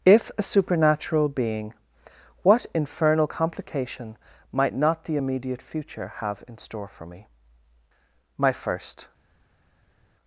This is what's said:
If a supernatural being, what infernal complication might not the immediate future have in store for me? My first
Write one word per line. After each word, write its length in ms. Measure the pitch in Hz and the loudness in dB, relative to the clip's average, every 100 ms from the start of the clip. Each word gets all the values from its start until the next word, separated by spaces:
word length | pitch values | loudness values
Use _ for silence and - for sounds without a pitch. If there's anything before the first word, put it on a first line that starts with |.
If 260 | - 220 - | 8 6 4
a 60 | - | -2
supernatural 880 | - 202 - 165 156 151 - 160 147 | 2 2 2 2 4 2 0 0 0
being, 460 | 139 117 107 107 - _ _ - - - _ | 0 -2 -2 -6 -12 _ _ -20 -20 -20 _
what 240 | 180 233 - | 4 4 2
infernal 540 | 160 147 - 156 156 | -4 -4 0 2 4
complication 920 | 151 - 165 - - 147 123 - 113 110 - - _ | 0 0 -4 -4 -6 -6 -6 -8 -12 -14 -20 -20 _
might 200 | 131 135 | 0 0
not 320 | 120 151 165 | 2 0 0
the 120 | - 147 | -4 -2
immediate 460 | 135 131 127 127 | -2 -4 -6 -8
future 520 | - 156 147 - 101 - | -8 -10 -8 -10 -10 -6
have 260 | 107 101 - | -6 -6 -12
in 120 | 113 | -14
store 300 | - 107 98 | -10 -8 -10
for 180 | - 82 | -12 -14
me? 220 | 87 107 _ _ _ _ _ _ _ _ _ _ - | -16 -20 _ _ _ _ _ _ _ _ _ _ 0
My 160 | 139 | 0
first 560 | 127 - 90 - - - _ _ _ _ _ _ _ _ _ _ _ | 0 -4 -4 -6 -10 -18 _ _ _ _ _ _ _ _ _ _ _